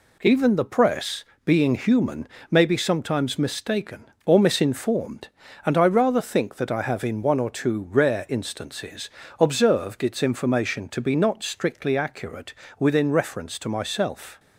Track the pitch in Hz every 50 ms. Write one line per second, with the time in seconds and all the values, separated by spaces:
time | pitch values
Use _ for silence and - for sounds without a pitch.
0 | _ _ _ _ - 220 262 269 269 247 208 160 131 - - - 240 139 73 76
1 | - - - - - _ _ _ _ - 165 165 147 139 123 - - 208 247 247
2 | 180 - - 78 - _ - - - _ 170 165 170 160 175 - - - 175 160
3 | - - 156 147 139 131 - - 147 131 - - _ - 214 208 - - - -
4 | - _ _ _ _ - 165 202 202 180 - - 160 143 127 - - 220 233 170
5 | - - 120 - - - _ _ - - - - - 160 147 170 170 185 185 226
6 | 254 262 247 247 - - - 175 117 98 - - 131 - 120 110 107 131 123 110
7 | - 120 110 107 107 143 151 131 120 113 - - - 123 110 107 95 87 92 135
8 | 151 143 117 101 95 - 135 113 98 - - - - - - - - - - -
9 | - - - - - - - - 165 156 151 - 233 226 160 95 90 98 104 _
10 | - 120 - - 143 131 120 - - 123 127 123 113 - - 113 95 - - 127
11 | 120 135 135 151 196 220 - - - - - _ - 165 - _ - 143 135 135
12 | 147 151 _ - - - - - - - - - - - - _ 135 147 143 151
13 | 147 143 139 160 - - - - 80 - - - - 117 107 110 101 - - -
14 | 196 101 78 - - - - _ _ _ _